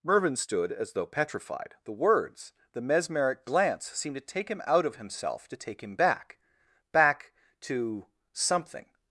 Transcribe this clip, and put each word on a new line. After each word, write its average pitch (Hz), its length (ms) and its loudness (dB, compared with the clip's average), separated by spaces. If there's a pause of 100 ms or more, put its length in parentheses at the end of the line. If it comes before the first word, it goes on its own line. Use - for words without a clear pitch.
Mervyn 175 320 4
stood 90 360 0
as 107 220 -6
though 90 120 0
petrified. - 680 -6 (100)
The 110 60 -10
words, 117 600 0 (200)
the 120 80 -6
mesmeric 143 640 0
glance 156 400 0
seemed - 300 -8
to 135 60 -8
take - 280 -6
him 202 160 -6
out 160 200 4
of 143 100 -4
himself 92 540 -8
to 131 80 -10
take - 240 -12
him 101 140 -10
back; - 440 0 (520)
back 151 420 4 (280)
to 117 440 -4 (280)
something. - 580 -2 (180)